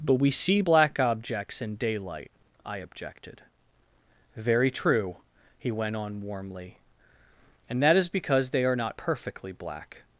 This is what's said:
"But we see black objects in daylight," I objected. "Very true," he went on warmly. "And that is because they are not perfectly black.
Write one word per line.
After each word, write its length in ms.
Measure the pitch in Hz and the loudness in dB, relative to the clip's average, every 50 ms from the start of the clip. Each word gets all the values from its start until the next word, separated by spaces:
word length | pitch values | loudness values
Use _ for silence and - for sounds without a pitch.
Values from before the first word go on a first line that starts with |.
| 151 | 4
"But 120 | 143 135 | 2 4
we 160 | 127 139 139 | 4 4 4
see 300 | 135 - - - 196 208 | 4 4 4 4 4 4
black 400 | 196 175 165 156 156 147 - - | 4 6 6 6 6 4 2 0
objects 640 | 131 120 117 110 110 - 117 104 101 - - - | 2 2 0 -2 -4 -6 -6 -6 -6 -6 -6 -6
in 140 | 120 107 107 | -6 -6 -4
daylight," 560 | 104 123 113 110 104 98 92 82 76 69 - _ _ _ _ _ _ _ | -2 -2 -2 -2 -2 -6 -8 -10 -10 -12 -14 _ _ _ _ _ _ _
I 120 | 110 104 | -10 -8
objected. 640 | 98 90 87 - - 87 73 - - - - - - - _ _ _ _ _ _ _ _ _ _ _ _ _ _ _ _ _ _ | -8 -10 -12 -12 -12 -12 -12 -12 -14 -18 -18 -18 -20 -20 _ _ _ _ _ _ _ _ _ _ _ _ _ _ _ _ _ _
"Very 340 | 117 107 120 113 120 127 135 | -4 0 2 4 4 4 2
true," 460 | - - - 180 135 113 101 92 87 - _ _ _ _ _ _ _ | 0 0 0 2 2 2 0 -2 -8 -12 _ _ _ _ _ _ _
he 140 | _ - 127 | _ -6 -4
went 240 | 110 107 110 107 110 | -2 -2 -4 -2 -2
on 260 | 110 107 104 104 101 | -4 -6 -6 -8 -8
warmly. 560 | 101 101 101 98 95 98 92 92 90 90 - _ _ _ _ _ _ _ _ _ _ _ _ _ _ _ _ _ _ _ | -8 -8 -8 -8 -8 -10 -10 -12 -12 -14 -16 _ _ _ _ _ _ _ _ _ _ _ _ _ _ _ _ _ _ _
"And 140 | 127 123 139 | -2 2 4
that 140 | 151 170 | 6 6
is 120 | 190 180 175 | 4 2 0
because 420 | - 185 - - 139 135 131 127 | -4 -6 0 2 2 2 2 2
they 140 | - 135 127 | 0 2 2
are 120 | 127 127 | 2 2
not 220 | 123 117 110 - | 0 -2 -4 -6
perfectly 560 | - - - 156 - - - - - - 95 | -6 -2 -4 -4 -2 -4 -12 -12 -10 -12 -12
black. 500 | 90 _ 85 82 76 76 - _ - - - _ _ | -12 _ -10 -10 -10 -10 -12 _ -20 -20 -20 _ _